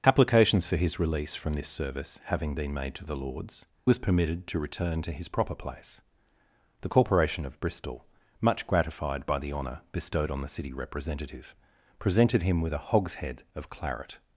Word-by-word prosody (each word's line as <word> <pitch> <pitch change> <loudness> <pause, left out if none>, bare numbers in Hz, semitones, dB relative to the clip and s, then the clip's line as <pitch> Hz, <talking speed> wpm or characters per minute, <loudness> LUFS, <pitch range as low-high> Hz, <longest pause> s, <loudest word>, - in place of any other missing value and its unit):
Applications 115 -8 +7
for 90 +1 0
his 85 -1 +1
release 80 -3 -1
from 80 - -3
this 75 -1 -2
service 70 0 -2
having 75 -5 -2
been 75 -1 -4
made 70 -1 -5
to - - -10
the 75 0 -5
Lords, 65 -1 -7 0.2
was 125 -1 +6
permitted 85 -1 +1
to 85 - -2
return 80 +2 -2
to 85 - -5
his 75 - -7
proper - - -1
place. - - -10 0.8
The - - -4
Corporation - - +4
of 65 - -11
Bristol, - - -5 0.3
much - - +2
gratified 70 -2 0
by 70 - +1
the 70 +1 -6
honour 70 -4 -6
bestowed 75 0 -1
on 70 0 -4
the 70 - -6
city 70 - -4
representative, 70 +2 -7 0.5
presented 115 +2 +5
him 90 -2 +2
with 80 0 -1
a 75 - -6
hogshead - - 0
of - - -9
claret. - - -7
75 Hz, 175 wpm, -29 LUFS, 70-90 Hz, 0.8 s, Applications